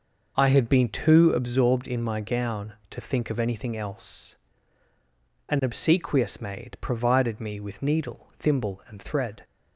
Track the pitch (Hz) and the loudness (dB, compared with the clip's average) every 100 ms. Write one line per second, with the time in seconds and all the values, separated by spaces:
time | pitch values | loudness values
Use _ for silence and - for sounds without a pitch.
0 | _ _ _ - 135 135 117 131 120 - | _ _ _ 2 4 4 4 2 2 0
1 | - 160 165 131 120 123 123 127 127 120 | 6 8 8 4 0 2 2 2 -2 -4
2 | 117 107 107 123 120 107 104 - _ - | -2 -4 -2 -2 -2 -4 -8 -14 _ -12
3 | - 127 117 113 117 113 123 110 104 98 | -4 -4 -2 -2 -2 -2 -4 -4 -6 -8
4 | - - - - _ _ _ _ _ _ | -10 -10 -10 -16 _ _ _ _ _ _
5 | _ _ _ _ - 143 131 - - 175 | _ _ _ _ -4 -2 0 -2 2 2
6 | - 139 113 - 104 98 - - - 117 | 2 0 0 -4 -6 -8 -12 -12 -6 -2
7 | 120 127 123 110 110 104 101 - 139 160 | 2 2 2 -4 -8 -6 -8 -6 -2 -2
8 | 135 - - _ 151 139 110 92 - 104 | -4 -12 -20 _ 0 0 -2 -8 -14 -16
9 | - 143 120 107 - _ _ | -6 -4 -4 -10 -20 _ _